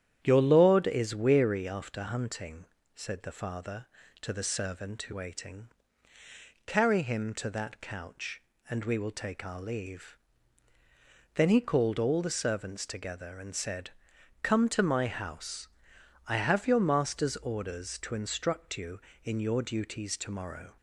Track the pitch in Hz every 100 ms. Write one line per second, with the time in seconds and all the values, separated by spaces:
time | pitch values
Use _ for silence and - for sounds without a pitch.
0 | _ _ - 131 135 156 185 190 185 131
1 | 110 107 120 143 120 98 92 98 - -
2 | 98 120 120 - 85 80 92 _ _ -
3 | - 92 - - 101 90 95 101 - -
4 | - - - 101 98 - 95 90 98 107
5 | - 98 90 - 92 95 113 _ _ _
6 | _ - - - - _ - 208 233 202
7 | 123 113 107 107 110 104 107 - - 98
8 | 85 - - - _ _ - 117 107 117
9 | 104 - 101 90 98 90 98 117 95 92
10 | - - _ _ _ _ _ _ _ _
11 | _ _ _ - 165 226 240 143 113 110
12 | 117 165 175 - 127 107 95 101 - 101
13 | 92 90 87 92 98 95 - 92 90 -
14 | _ _ - _ - 220 233 - 180 131
15 | 123 - 92 78 - - - _ _ -
16 | - _ - 113 107 196 - 240 175 143
17 | 139 - 143 - 131 110 92 87 90 -
18 | - 113 104 - - 160 _ - 85 92
19 | - - - 110 107 120 117 110 101 -
20 | 104 - - 98 90 80 90 _